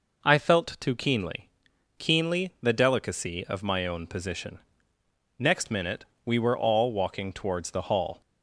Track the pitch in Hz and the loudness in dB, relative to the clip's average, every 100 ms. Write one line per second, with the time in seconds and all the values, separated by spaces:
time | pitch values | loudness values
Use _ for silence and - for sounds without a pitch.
0 | _ _ 147 147 - 170 - - - 120 | _ _ 4 4 6 4 2 -6 -4 -2
1 | 147 123 85 - - _ _ _ _ _ | 0 0 -2 -8 -16 _ _ _ _ _
2 | - 160 165 175 185 _ 120 113 127 127 | 0 2 2 -2 -4 _ 0 4 4 4
3 | - - 90 85 - 98 101 92 90 85 | -2 -6 -6 -6 -4 -4 -2 0 -2 -4
4 | 82 95 92 85 85 - _ _ _ _ | -6 -6 -6 -6 -10 -14 _ _ _ _
5 | _ _ _ - 131 185 - 104 87 - | _ _ _ -2 0 0 -2 -4 -4 -6
6 | - _ - 117 117 123 113 110 123 104 | -12 _ 0 2 2 2 2 4 2 0
7 | 92 - 98 - 101 90 82 92 - 101 | -2 -4 -8 -6 -4 -4 -4 -6 -2 -2
8 | 85 - _ _ | -2 -8 _ _